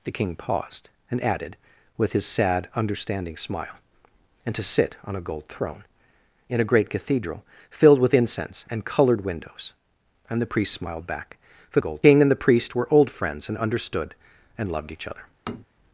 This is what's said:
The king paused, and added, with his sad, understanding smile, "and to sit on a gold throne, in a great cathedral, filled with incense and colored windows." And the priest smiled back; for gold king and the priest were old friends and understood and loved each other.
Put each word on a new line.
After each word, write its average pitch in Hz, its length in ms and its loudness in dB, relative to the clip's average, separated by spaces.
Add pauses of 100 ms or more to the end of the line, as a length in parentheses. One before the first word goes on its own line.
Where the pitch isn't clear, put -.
The - 80 -8
king 90 240 -4
paused, - 540 -6 (200)
and 120 140 -4
added, - 340 -4 (400)
with 110 160 0
his 101 120 0
sad, 90 500 0
understanding 98 640 -4
smile, - 420 -10 (680)
"and 92 80 -6
to 107 80 -4
sit - 420 0
on 101 100 -6
a 95 60 -8
gold 80 260 -8
throne, 101 360 -8 (680)
in 120 100 -2
a 117 60 2
great 107 240 4
cathedral, 90 560 -4 (240)
filled 147 300 8
with 123 160 6
incense - 560 0
and 110 120 -6
colored 123 400 2
windows." 85 500 -10 (540)
And 113 140 -2
the 113 80 -2
priest 104 240 -2
smiled 85 320 -8
back; 76 320 -10 (320)
for 143 120 2
gold 80 260 -2
king 147 200 8
and 143 100 4
the 127 100 0
priest 120 320 2
were 123 160 -2
old 147 220 4
friends 76 380 -8
and 110 80 -6
understood 107 580 -4 (420)
and 104 140 -6
loved 78 220 -8
each - 160 -12
other. - 180 -14 (680)